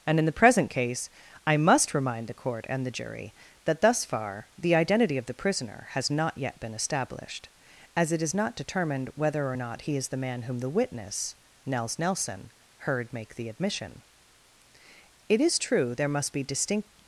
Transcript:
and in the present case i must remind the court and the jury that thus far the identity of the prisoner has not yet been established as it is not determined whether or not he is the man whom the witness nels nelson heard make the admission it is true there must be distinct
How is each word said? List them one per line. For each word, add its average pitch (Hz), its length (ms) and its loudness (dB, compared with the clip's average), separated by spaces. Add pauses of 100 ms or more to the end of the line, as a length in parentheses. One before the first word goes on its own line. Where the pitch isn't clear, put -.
and 160 140 4
in 156 60 4
the 160 60 4
present 220 380 6
case 123 400 -2 (380)
i 151 100 6
must 185 380 6
remind 120 320 0
the 120 60 -10
court 120 360 -6
and 131 160 -2
the 127 60 -4
jury 110 420 -10 (320)
that 160 160 2
thus 233 240 4
far 107 420 -6 (100)
the 170 180 4
identity 165 420 4
of 120 80 -4
the 127 80 -8
prisoner 131 580 -4
has 135 200 -2
not 156 260 -2
yet 135 220 -6
been 113 140 -10
established - 760 -6 (460)
as 170 160 4
it 165 100 0
is 160 120 -2
not 214 220 -2
determined 143 600 -2
whether 147 340 0
or 127 80 -2
not 123 280 -6
he 147 140 -2
is 131 120 -2
the 135 80 -4
man 123 260 -4
whom 123 160 -6
the 127 100 -4
witness 135 680 -4 (280)
nels 120 340 -2
nelson 123 520 -2 (280)
heard 127 340 -2
make 113 240 -10
the 117 120 -6
admission 110 540 -6 (1300)
it 220 120 6
is 330 180 4
true 131 360 2
there 147 140 0
must 147 240 -2
be 139 100 -2
distinct 202 460 -2 (180)